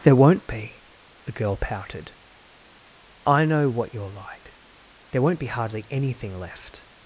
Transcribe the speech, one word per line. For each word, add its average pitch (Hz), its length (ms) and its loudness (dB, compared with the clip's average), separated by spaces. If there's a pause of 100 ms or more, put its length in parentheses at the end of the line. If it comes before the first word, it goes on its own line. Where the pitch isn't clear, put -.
"There 139 120 8
won't 139 320 6
be," 110 360 -10 (420)
the - 60 -8
girl 101 260 -4
pouted. 95 560 -8 (1120)
"I 143 180 4
know 151 260 2
what 117 260 -4
you're 101 180 -10
like. - 460 -18 (560)
There 127 100 0
won't 165 160 2
be 131 80 -6
hardly 110 420 -6
anything 127 480 -4
left." - 480 -16 (200)